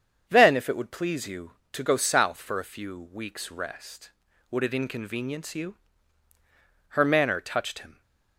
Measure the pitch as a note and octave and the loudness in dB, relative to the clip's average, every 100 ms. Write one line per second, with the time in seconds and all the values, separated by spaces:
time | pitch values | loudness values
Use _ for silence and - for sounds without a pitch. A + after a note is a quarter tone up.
0 | _ _ _ A3 G#3+ C3 - A#2+ A2+ - | _ _ _ 8 8 8 -2 -4 -6 -6
1 | F3 D#3 G2+ F2+ E2+ _ _ - C3 C3 | -4 -4 -6 -10 -12 _ _ -4 0 2
2 | - C#3 F#2+ - - G2+ F#2 - G2+ F2+ | 4 4 4 -2 -6 -6 -6 -12 -10 -10
3 | E2+ G2 G#2+ - - F2 F2 - - - | -14 -10 -10 -10 -12 -8 -10 -10 -16 -18
4 | - _ _ _ _ B2 B2 C3 C3 B2 | -20 _ _ _ _ -2 0 -2 -4 -6
5 | G#2+ A#2 B2+ D3 D#3 D#3 E3+ - _ _ | -6 -6 -6 -8 -10 -10 -10 -12 _ _
6 | _ _ _ _ _ _ _ _ _ - | _ _ _ _ _ _ _ _ _ 2
7 | C#3+ D#3 C#3 F2+ - B2 - - - - | 4 4 2 -2 -2 -4 -4 -12 -18 -20
8 | _ _ _ | _ _ _